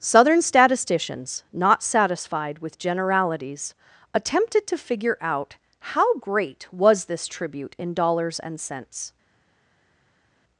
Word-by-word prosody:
Southern 300 +9 +7
statisticians, 250 - +2
not 180 +3 +4
satisfied 170 - 0
with 160 -1 -12
generalities, 175 -6 -2 0.4
attempted 430 +3 +1
to 370 - -3
figure 235 -7 -2
out 140 -4 -4 0.2
how 480 - +1
great 200 - -3
was 195 0 +4
this 170 -1 -6
tribute 140 -6 -9
in 175 0 -7
dollars 165 -1 -1
and 160 -1 -11
cents. 130 - -9
180 Hz, 110 wpm, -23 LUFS, 160-225 Hz, 0.4 s, Southern